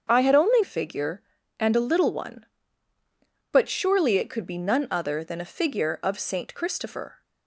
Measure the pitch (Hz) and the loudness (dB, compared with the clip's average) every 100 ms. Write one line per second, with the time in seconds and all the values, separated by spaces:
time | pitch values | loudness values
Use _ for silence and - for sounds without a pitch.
0 | - 240 262 285 370 494 392 - 160 143 | 4 4 6 4 6 4 2 -4 -4 -4
1 | 147 185 _ _ _ _ 220 226 240 349 | -4 -6 _ _ _ _ 0 2 2 2
2 | 285 156 - - - _ _ _ _ _ | 2 0 -8 -14 -20 _ _ _ _ _
3 | _ _ _ _ _ 277 - - 370 392 | _ _ _ _ _ 2 2 -2 2 2
4 | 302 190 - 233 175 175 180 262 285 175 | 4 2 0 -6 -6 -6 0 0 0 -4
5 | 156 151 160 170 175 - 330 214 156 165 | -2 -4 -6 -10 -10 -4 -4 0 -2 -2
6 | 185 202 - 185 - - 349 - - - | -4 -4 -6 -6 -6 -8 -6 -6 -10 -10
7 | - - _ _ | -12 -16 _ _